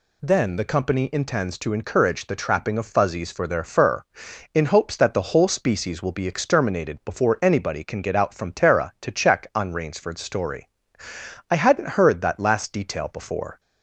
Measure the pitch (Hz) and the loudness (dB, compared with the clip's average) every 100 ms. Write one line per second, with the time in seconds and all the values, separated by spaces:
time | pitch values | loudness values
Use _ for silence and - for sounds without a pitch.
0 | _ _ 143 190 107 90 107 147 135 131 | _ _ 2 2 2 -2 0 0 0 0
1 | 131 147 135 117 92 - 113 107 107 190 | 0 -2 -2 -4 -4 -4 -4 -4 0 2
2 | 98 82 - 98 - 98 - 107 110 - | 2 0 -6 -6 0 0 0 -4 0 2
3 | 98 85 85 - 85 85 78 - 123 60 | 2 0 -8 -6 -4 -4 0 4 4 2
4 | _ - - - - 160 147 208 - - | _ -20 -20 -20 -2 0 4 4 2 0
5 | 127 - - 160 190 - 135 104 95 80 | 2 2 2 2 2 0 -2 -2 -4 -6
6 | 92 90 92 - - 165 120 90 76 73 | -6 -4 -6 -6 0 2 2 -2 -6 -8
7 | - - 123 110 185 147 90 78 - 107 | -10 -2 0 2 2 2 -2 -6 -8 -6
8 | 95 95 98 - 98 - 170 107 67 _ | -2 0 0 -4 -10 2 4 4 0 _
9 | - - 175 - - 110 95 85 80 - | -10 0 2 2 -2 -6 -4 -6 -8 -10
10 | 85 82 - 98 82 67 _ _ _ _ | -10 -10 -8 -4 -4 -8 _ _ _ _
11 | - - - - _ 170 208 285 311 - | -18 -16 -16 -20 _ 2 4 2 0 4
12 | 175 90 87 - 101 107 - 101 98 85 | 4 4 -2 0 0 0 -2 -8 -6 -6
13 | 73 80 - 82 - - _ _ | -6 -10 -8 -8 -8 -14 _ _